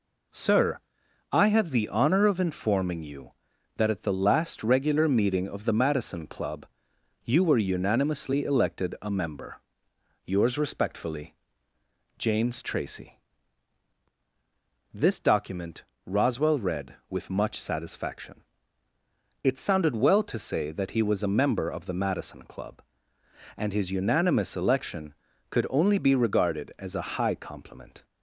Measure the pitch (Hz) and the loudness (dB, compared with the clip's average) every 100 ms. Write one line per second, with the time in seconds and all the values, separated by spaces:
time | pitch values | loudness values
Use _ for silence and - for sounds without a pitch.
0 | _ _ _ - - 202 92 - _ _ | _ _ _ -4 2 4 4 -2 _ _
1 | _ _ _ 143 208 214 175 127 101 107 | _ _ _ 2 4 4 2 0 0 2
2 | 139 190 208 180 175 - 110 98 92 85 | 2 4 2 2 -2 -2 0 2 2 -2
3 | 76 71 65 _ _ _ _ - 110 101 | -6 -12 -14 _ _ _ _ -2 0 0
4 | 104 95 98 135 165 - 113 131 143 147 | -2 2 4 4 0 -4 2 2 2 0
5 | 156 123 101 90 92 98 107 107 131 143 | 2 4 2 0 -2 -4 0 2 2 0
6 | - 87 78 - 76 76 - _ _ _ | -2 -8 -10 -8 -6 -6 -14 _ _ _
7 | _ _ - 139 180 127 95 92 95 117 | _ _ 0 2 4 4 2 0 2 2
8 | 143 147 - 139 139 135 90 - 90 - | 0 -2 -2 -2 0 2 2 0 -6 -4
9 | 104 98 82 71 60 - _ _ _ _ | -4 -2 -4 -6 -12 -16 _ _ _ _
10 | _ _ - 95 120 135 147 - 107 - | _ _ -2 2 2 2 -4 0 -2 -2
11 | 85 78 76 _ _ _ _ _ _ _ | -6 -6 -10 _ _ _ _ _ _ _
12 | _ _ 113 107 120 120 - 95 71 - | _ _ -2 0 0 -2 -4 -4 -4 -10
13 | - _ _ _ _ _ _ _ _ _ | -12 _ _ _ _ _ _ _ _ _
14 | _ _ _ _ _ _ _ _ _ 104 | _ _ _ _ _ _ _ _ _ 0
15 | 156 - - 107 - 92 85 85 - _ | 0 2 2 2 0 -8 -8 -12 -20 _
16 | - 98 120 120 151 147 95 78 69 - | -2 2 2 2 0 0 0 -2 -6 -18
17 | _ 92 - 95 104 - - 78 82 - | _ -6 -2 0 0 -2 -4 -4 -6 -6
18 | 76 - - - _ _ _ _ _ _ | -8 -8 -16 -16 _ _ _ _ _ _
19 | _ _ _ _ 135 131 - 190 160 117 | _ _ _ _ 0 0 0 2 2 4
20 | 135 202 208 113 - 85 76 82 95 113 | 4 4 2 -6 -4 -2 -4 -4 -2 0
21 | 104 101 101 104 143 101 82 82 92 90 | 2 2 2 2 2 0 -2 -6 -6 -2
22 | 98 87 - 65 62 - 55 - _ _ | -2 -2 -6 -12 -14 -12 -12 -16 _ _
23 | _ _ _ - - - 107 101 92 95 | _ _ _ -20 -20 -6 -2 -2 0 0
24 | 98 147 180 131 92 - 95 135 - 82 | 0 2 2 2 0 0 2 0 -2 -10
25 | 76 _ _ _ _ 123 110 135 190 202 | -12 _ _ _ _ -2 0 0 2 2
26 | 135 135 117 101 87 76 71 - 95 90 | 2 2 2 2 2 -2 -8 -10 -6 -6
27 | - - 117 92 - 71 - 62 58 - | -6 -2 -2 -2 -8 -14 -14 -18 -18 -20
28 | _ _ | _ _